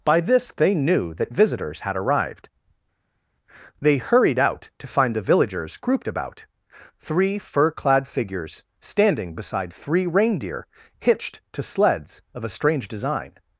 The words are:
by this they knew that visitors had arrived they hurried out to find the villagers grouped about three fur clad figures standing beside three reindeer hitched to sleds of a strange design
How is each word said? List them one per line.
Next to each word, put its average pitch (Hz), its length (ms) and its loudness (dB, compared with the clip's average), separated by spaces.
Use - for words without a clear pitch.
by 156 160 4
this 233 320 2
they 175 220 2
knew 135 400 2
that 113 160 -2
visitors 120 520 0
had 98 140 -4
arrived 98 540 -2
they 143 200 4
hurried 196 380 2
out 131 320 0
to 127 100 -14
find 127 260 0
the 110 60 -2
villagers 101 560 0
grouped 262 320 -4
about 76 360 -8
three 190 400 -2
fur 151 320 2
clad 135 340 2
figures 95 600 -6
standing 123 560 0
beside 95 360 -6
three 180 340 -2
reindeer 170 600 -2
hitched - 420 0
to - 100 -6
sleds 120 600 -2
of 113 80 -8
a 113 60 -6
strange 143 400 -2
design 127 500 -8